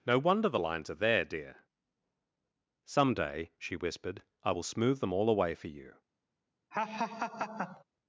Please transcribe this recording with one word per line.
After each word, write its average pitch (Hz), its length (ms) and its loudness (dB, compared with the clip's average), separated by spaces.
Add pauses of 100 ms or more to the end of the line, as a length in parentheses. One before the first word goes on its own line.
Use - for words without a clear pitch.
No 123 120 4
wonder 190 320 2
the 117 100 0
lines 82 320 -2
are 82 120 -4
there, 107 240 4
dear!" 73 320 -8 (1300)
"Some 135 280 4
day," 80 440 -4
she - 180 -10
whispered, 90 480 -6 (200)
"I 104 80 2
will 90 140 0
smooth 131 360 0
them 95 140 0
all 104 160 4
away 90 260 4
for - 120 -12
you! 71 280 -14 (2250)